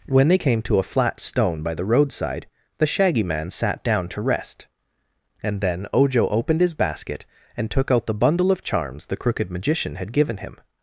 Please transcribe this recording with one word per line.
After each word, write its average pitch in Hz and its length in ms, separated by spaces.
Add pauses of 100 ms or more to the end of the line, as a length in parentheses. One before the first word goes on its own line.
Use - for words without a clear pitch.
When 135 200
they 180 100
came 117 280
to 101 160
a 92 40
flat - 360
stone 87 440
by 82 120
the 92 100
roadside 107 640 (320)
the 151 80
Shaggy 165 360
Man 82 280
sat - 320
down 98 260
to 104 120
rest, - 460 (760)
and 101 180
then 92 320
Ojo 127 360
opened 135 320
his 175 120
basket - 520 (320)
and 113 120
took - 220
out 123 160
the 107 80
bundle 170 360
of 185 120
charms 69 440
the 101 100
Crooked 107 340
Magician 90 460
had 92 160
given 143 240
him. - 200 (260)